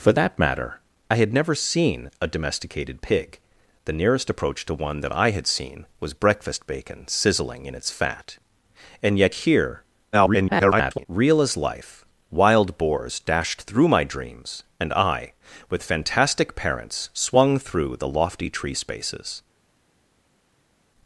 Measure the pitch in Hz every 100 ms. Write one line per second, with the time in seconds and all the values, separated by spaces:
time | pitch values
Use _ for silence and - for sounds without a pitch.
0 | 107 131 180 - 76 64 64 - _ _
1 | _ 113 107 127 165 147 - 165 160 64
2 | 60 _ 82 85 78 - - - 67 67
3 | - 101 - - _ _ _ _ - 78
4 | 98 131 - - 71 71 - 78 76 73
5 | 71 73 113 98 71 - 65 71 - _
6 | 78 71 104 107 - - - 69 - -
7 | - - 107 90 67 62 67 64 - -
8 | 67 - - - _ _ _ _ - -
9 | 107 98 95 - - 139 67 58 _ _
10 | _ 104 95 104 95 98 98 98 67 -
11 | - 87 135 156 139 85 71 60 - -
12 | _ _ _ 78 101 110 95 - 80 71
13 | 62 - - 80 82 - - 104 170 104
14 | 71 69 62 58 - - - _ 85 -
15 | 98 64 - _ - - - 87 - 82
16 | - - 139 - - - - 64 57 -
17 | - - - 127 135 135 - 90 71 64
18 | 69 71 85 - 78 - - 67 - 53
19 | - - - - _ _ _ _ _ _
20 | _ _ _ _ _ _ _ _ _ _